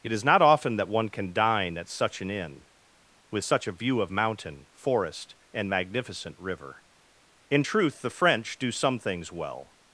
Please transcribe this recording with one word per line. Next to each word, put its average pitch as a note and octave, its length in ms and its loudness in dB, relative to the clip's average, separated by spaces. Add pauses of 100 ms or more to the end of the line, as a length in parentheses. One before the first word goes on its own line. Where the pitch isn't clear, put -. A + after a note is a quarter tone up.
It A2+ 80 -4
is G#2+ 120 -2
not E3 180 8
often D3 360 6
that G2 100 0
one A2 220 0
can F#2+ 240 -6
dine G#2 440 2
at E2+ 100 -10
such - 340 -2
an F#2+ 100 -4
inn, E2+ 340 -8 (640)
with G#2 160 -4
such - 240 0
a G#2 60 -6
view A#2 280 -2
of F#2 120 -2
mountain, G2 640 -4
forest G#2 640 -2 (180)
and G#2 160 -4
magnificent F#2 720 -4
river. E2+ 440 -10 (680)
In C#3+ 140 2
truth, E3+ 400 0
the B2 80 -4
French B2+ 500 0
do B2+ 120 -2
some C3 280 0
things F2 320 -6
well." C#2+ 440 -10 (180)